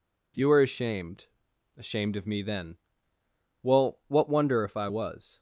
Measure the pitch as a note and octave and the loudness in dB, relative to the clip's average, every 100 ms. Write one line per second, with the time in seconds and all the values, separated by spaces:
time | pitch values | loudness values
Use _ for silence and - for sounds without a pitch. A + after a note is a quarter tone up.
0 | _ _ _ - C#3 D3 C3 - A#2+ G2+ | _ _ _ -2 4 6 4 0 -4 -4
1 | E2+ G2 - _ _ _ _ - - A2 | -8 -14 -20 _ _ _ _ -18 -8 -4
2 | G#2 G2+ F#2+ G#2 G2+ G2+ E2+ E2 _ _ | -2 -2 -4 -4 -4 -8 -10 -18 _ _
3 | _ _ _ _ _ _ B2 C3+ C3 - | _ _ _ _ _ _ 2 4 2 -4
4 | _ C#3+ C#3+ D3 D3 A#2+ G#2 G#2+ G2+ G#2+ | _ 0 2 0 2 0 -2 -4 -4 -4
5 | F#2+ D#2 - - | -6 -10 -20 -20